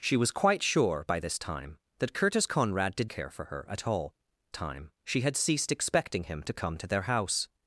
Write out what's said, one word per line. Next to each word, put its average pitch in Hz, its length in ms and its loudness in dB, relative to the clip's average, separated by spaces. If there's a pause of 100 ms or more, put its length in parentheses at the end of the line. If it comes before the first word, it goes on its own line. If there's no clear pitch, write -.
She - 140 4
was 120 140 4
quite 202 320 4
sure, 87 440 2
by 85 120 2
this 82 180 -4
time, 71 400 -6 (220)
that - 160 -2
Curtis 202 320 2
Conrad 98 480 2
did 110 160 -2
care 69 220 -6
for - 160 -10
her 71 220 -8
at - 160 -6
all, 90 300 0 (360)
time 71 400 -8 (140)
she - 160 0
had 135 160 0
ceased - 360 0
expecting 143 520 0
him 78 200 -6
to - 100 -4
come 80 240 -4
to - 100 -10
their 98 140 2
house. 107 460 0 (180)